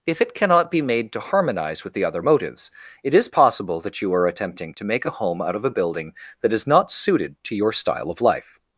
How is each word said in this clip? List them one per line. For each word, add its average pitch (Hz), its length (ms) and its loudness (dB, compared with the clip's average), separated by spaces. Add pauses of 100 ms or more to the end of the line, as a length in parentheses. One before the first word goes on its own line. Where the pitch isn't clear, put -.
If 165 120 -4
it - 140 0
cannot 175 380 4
be 165 100 0
made 117 300 -2
to 113 80 -8
harmonize 101 640 -2
with 95 100 -12
the 98 100 -2
other 82 200 -2
motives, 107 480 0 (320)
it 135 100 -2
is 208 140 4
possible 104 560 2
that - 200 -8
you 95 120 0
are 90 140 2
attempting 87 480 -6
to 104 100 -12
make 110 200 -2
a - 60 -4
home 87 300 -4
out 90 160 -2
of 107 80 -6
a 135 40 2
building 82 440 -4 (280)
that 110 120 2
is 110 120 -2
not 165 240 4
suited 95 540 0
to - 120 -6
your 107 180 0
style - 360 -2
of 85 120 -8
life. - 400 0 (160)